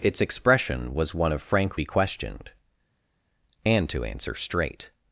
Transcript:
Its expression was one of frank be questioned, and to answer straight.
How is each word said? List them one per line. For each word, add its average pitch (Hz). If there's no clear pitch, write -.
Its 101
expression 65
was 78
one 82
of 73
frank 95
be 78
questioned, -
and 107
to 64
answer -
straight. -